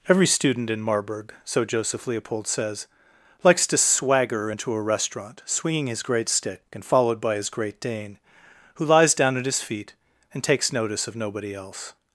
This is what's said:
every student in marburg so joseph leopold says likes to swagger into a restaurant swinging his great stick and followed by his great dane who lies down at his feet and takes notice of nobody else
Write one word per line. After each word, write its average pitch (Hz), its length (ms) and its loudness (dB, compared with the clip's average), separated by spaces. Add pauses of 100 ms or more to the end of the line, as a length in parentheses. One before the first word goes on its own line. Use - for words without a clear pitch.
every 185 160 6
student 123 440 0
in 110 120 -4
marburg 107 600 -4
so 120 220 0
joseph 110 420 -4
leopold 113 400 -6
says 107 400 -6 (560)
likes 175 240 6
to 147 100 0
swagger 127 760 2
into 107 240 -4
a 110 80 -2
restaurant 107 680 -4
swinging 160 400 -2
his 117 160 -4
great 117 260 0
stick - 320 -4 (120)
and 104 120 -12
followed 117 360 4
by 110 160 0
his 101 120 -4
great 104 320 -6
dane 107 380 -6 (560)
who 170 100 -4
lies 156 300 8
down 131 220 2
at 127 100 -2
his 135 140 -2
feet - 340 -8 (400)
and 135 100 -6
takes - 280 2
notice 110 360 -4
of 107 80 -12
nobody 104 380 -6
else 98 400 -14 (200)